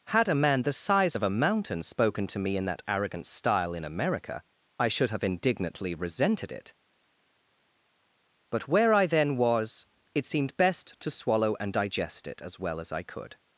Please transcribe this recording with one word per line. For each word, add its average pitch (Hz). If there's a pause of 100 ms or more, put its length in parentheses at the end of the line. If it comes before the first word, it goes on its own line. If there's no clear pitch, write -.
"Had 220
a 175
man 139
the 143
size 196
of 104
a 98
mountain 127
spoken 107
to -
me 98
in 95
that 92
arrogant 98
style 90
in 82
America, 101 (360)
I 120
should 117
have 107
indignantly 95
resented 90
it; - (1800)
but 113
where 220
I 202
then 147
was 117 (260)
it 143
seemed 139
best -
to 156
swallow 110
and 101
digest 98
it 71
as -
well 82
as 85
I 82
could. - (200)